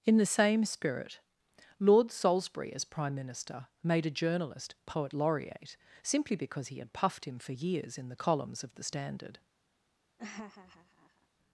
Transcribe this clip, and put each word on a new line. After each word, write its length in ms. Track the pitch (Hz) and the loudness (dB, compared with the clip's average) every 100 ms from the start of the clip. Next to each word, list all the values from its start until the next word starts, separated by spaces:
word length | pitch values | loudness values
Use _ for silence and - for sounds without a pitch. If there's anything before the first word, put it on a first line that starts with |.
In 140 | - 220 | 8 6
the 80 | |
same 400 | 202 - 208 220 | 6 4 4 4
spirit 540 | 214 - 151 123 - - _ _ _ _ - _ | 0 -2 -4 -4 -8 -14 _ _ _ _ -20 _
Lord 320 | 196 214 233 | 8 8 8
Salisbury 640 | - 190 185 185 - - | 2 4 4 0 -8 -8
as 120 | 170 | -8
Prime 280 | - - 143 | -8 -4 -2
Minister 540 | 139 131 120 - 139 131 _ | -4 -8 -10 -10 -12 -14 _
made 220 | 165 165 156 | 2 2 2
a 40 | |
journalist 640 | 135 165 175 151 131 - - - | 0 0 0 -4 -8 -14 -16 -6
Poet 260 | 160 139 | -4 -4
Laureate 640 | 143 151 151 131 - - - _ - | 0 2 2 -4 -14 -18 -20 _ -12
simply 360 | - 285 294 190 | -2 0 0 -2
because 300 | 139 147 127 | -2 -6 -8
he 100 | 131 | -10
had 160 | 120 | -12
puffed 320 | - 190 - - | 0 0 0 -12
him 120 | 123 | -10
for 140 | - | -10
years 480 | 127 170 170 120 127 | -6 -2 -2 -4 -12
in 100 | 127 | -12
the 80 | 123 | -2
columns 460 | - 151 131 120 | 2 2 0 -10
of 140 | 127 - | -12 -10
The 80 | |
Standard. 560 | - 143 143 202 - - _ _ _ _ _ _ _ _ 214 208 214 208 185 160 175 _ 147 _ _ _ _ | -8 -6 -6 -8 -12 -18 _ _ _ _ _ _ _ _ -14 -12 -14 -16 -20 -20 _ _ _ _ _ _ _